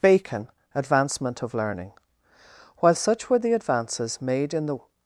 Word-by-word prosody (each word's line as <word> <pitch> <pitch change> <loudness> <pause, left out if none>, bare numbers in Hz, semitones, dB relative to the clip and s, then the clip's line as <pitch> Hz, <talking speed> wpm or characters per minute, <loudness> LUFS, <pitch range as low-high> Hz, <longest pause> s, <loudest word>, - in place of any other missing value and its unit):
BACON, 190 - +4 0.3
Advancement 135 -3 0
of 120 - -6
Learning. 105 -5 -4 0.9
While 170 0 +6
such 220 +7 0
were 250 - +6
the 235 -1 +1
advances 120 - -1
made 130 +3 -1
in 160 -2 -2
the 145 -3 -4
135 Hz, 145 wpm, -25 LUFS, 120-170 Hz, 0.9 s, While